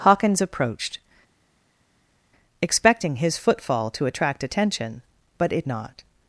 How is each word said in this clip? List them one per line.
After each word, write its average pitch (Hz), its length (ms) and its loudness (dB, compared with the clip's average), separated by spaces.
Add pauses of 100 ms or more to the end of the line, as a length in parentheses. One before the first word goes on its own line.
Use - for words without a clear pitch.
Hawkins 202 400 4
approached, - 560 -4 (1600)
expecting 175 540 2
his 160 200 0
footfall 117 560 0
to - 140 -4
attract 139 380 -2
attention, 123 580 -2 (380)
but 170 120 0
it 165 140 -2
not. 113 380 -8 (240)